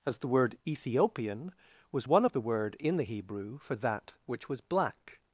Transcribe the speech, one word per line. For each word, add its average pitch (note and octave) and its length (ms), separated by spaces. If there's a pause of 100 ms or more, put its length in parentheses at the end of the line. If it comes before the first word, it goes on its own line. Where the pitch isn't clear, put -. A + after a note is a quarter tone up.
as C3 120
the D3 100
word B2+ 300 (100)
Ethiopian C#3 840 (400)
was C3 160
one F3+ 200
of B3 100
the C3 80
word G#2+ 380
in E3+ 180
the D3 60
Hebrew G2+ 560
for - 160
that A2 380 (120)
which - 240
was C3 120
black. - 580 (140)